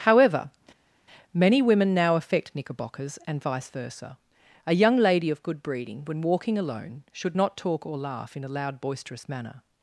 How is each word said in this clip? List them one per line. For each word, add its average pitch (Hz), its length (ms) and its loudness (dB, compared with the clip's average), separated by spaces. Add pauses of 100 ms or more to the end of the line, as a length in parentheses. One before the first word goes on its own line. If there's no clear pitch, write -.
However, 226 480 6 (840)
many 196 300 6
women 202 320 4
now 170 220 4
affect - 380 -2
"knickerbockers" 135 720 -10
and 147 160 -6
vice 131 280 -4
versa. 120 480 -12 (480)
A 170 80 2
young 220 240 4
lady 180 320 4
of 147 120 -4
good 156 200 -8
breeding, 123 420 -8
when 156 160 -6
walking 180 380 -2
alone, 127 460 -8 (100)
should 180 240 -6
not 196 200 0
talk 165 300 -6
or 156 120 -8
laugh 135 380 -10
in 139 80 -10
a 135 120 -10
loud 139 240 -6
boisterous 135 480 -10
manner. 123 340 -10 (200)